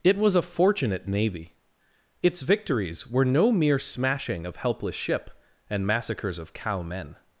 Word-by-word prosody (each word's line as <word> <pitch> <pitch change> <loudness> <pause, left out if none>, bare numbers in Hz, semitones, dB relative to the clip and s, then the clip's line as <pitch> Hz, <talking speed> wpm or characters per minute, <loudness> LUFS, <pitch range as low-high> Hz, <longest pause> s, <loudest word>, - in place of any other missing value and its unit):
It 190 +3 +6
was 210 -2 +4
a 180 - +6
fortunate 175 - +1
navy. 100 -5 -2 0.7
Its 180 0 +3
victories 125 - 0
were 130 +3 +2
no 150 - +5
mere 150 -9 +4
smashing 130 -10 -1
of 90 - -9
helpless - - -3
ship - - -2 0.4
and 100 -2 -2
massacres 105 -4 -1
of 80 0 -13
cow 100 -4 -4
men. 85 -2 -9
120 Hz, 155 wpm, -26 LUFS, -, 0.7 s, It